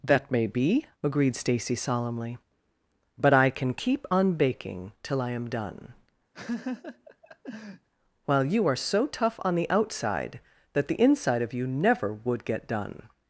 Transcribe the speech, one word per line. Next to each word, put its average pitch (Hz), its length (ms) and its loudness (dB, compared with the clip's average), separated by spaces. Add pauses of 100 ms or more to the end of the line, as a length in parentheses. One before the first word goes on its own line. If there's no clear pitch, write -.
"That 135 280 2
may 117 160 2
be," 151 400 2 (160)
agreed 139 320 2
Stacy 123 400 0
solemnly. 120 640 -4 (800)
"But 139 160 8
I 131 160 8
can 127 240 -2
keep - 340 -2
on 190 260 4
baking 107 580 -2 (100)
till 135 180 -2
I 123 100 -2
am 120 180 -4
done, 113 440 -8 (2250)
while 135 180 2
you 185 240 2
are 127 100 0
so 233 300 0
tough - 340 -2
on 175 140 0
the 170 120 0
outside 104 720 -2 (340)
that 143 140 0
the - 140 0
inside 233 400 4
of 117 120 -4
you 123 120 -2
never 131 480 0
would 113 300 -2
get - 240 -4
done." 104 420 -6 (200)